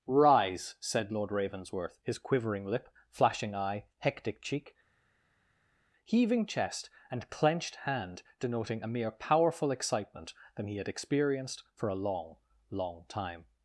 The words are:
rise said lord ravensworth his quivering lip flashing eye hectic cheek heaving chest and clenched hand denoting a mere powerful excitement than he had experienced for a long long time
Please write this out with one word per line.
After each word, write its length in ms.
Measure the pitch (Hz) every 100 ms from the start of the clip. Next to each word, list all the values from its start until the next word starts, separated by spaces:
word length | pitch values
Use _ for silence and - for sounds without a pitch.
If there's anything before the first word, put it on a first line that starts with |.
| -
rise 680 | 135 147 131 98 90 - -
said 320 | - 120 101
lord 200 | 110 101
ravensworth 680 | 104 98 95 90 95 87 _
his 160 | - 117
quivering 480 | - 135 113 101
lip 240 | 98 120 - _ _
flashing 420 | - 117 - 110
eye 320 | 101 98 104 - _
hectic 420 | 147 - - -
cheek 320 | - 143 - _ _ _ _ _ _ _ _ _ _ _ _ _
heaving 440 | - 226 233 240 208
chest 420 | 135 95 - - _ _
and 180 | 123 -
clenched 460 | - 151 170 -
hand 480 | - - 135 90 90 - _
denoting 420 | 127 117 110 113
a 80 | 113
mere 240 | 120 113
powerful 600 | - - 156 165 156 147
excitement 640 | 127 - 117 98 - 82 - -
than 140 | - 104
he 80 | 101
had 100 | 95
experienced 760 | - - 143 143 135 131 - _
for 140 | _ 110
a 100 | 95
long 380 | 101 92 82 82 _ _ _
long 360 | 98 90 85 -
time 380 | 107 92 85 - _